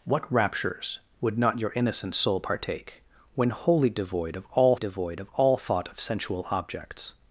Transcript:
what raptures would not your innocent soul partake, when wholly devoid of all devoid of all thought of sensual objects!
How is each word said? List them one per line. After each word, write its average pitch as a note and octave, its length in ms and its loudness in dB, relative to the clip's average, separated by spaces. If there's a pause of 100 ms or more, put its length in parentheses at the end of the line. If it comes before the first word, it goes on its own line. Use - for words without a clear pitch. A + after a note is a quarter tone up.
what - 300 -2
raptures - 640 0 (200)
would A2 180 -2
not A#2 220 2
your A2 160 -2
innocent A2+ 400 0
soul G2 240 2
partake, - 640 -6 (320)
when B2 160 2
wholly D3+ 380 4
devoid F2+ 460 -4
of F#2+ 180 -10
all C3 220 6
devoid F#2 440 -4
of G2 160 -12
all C3+ 220 6
thought F#2 340 -2
of - 100 -14
sensual G2 500 -4
objects! - 640 -6 (160)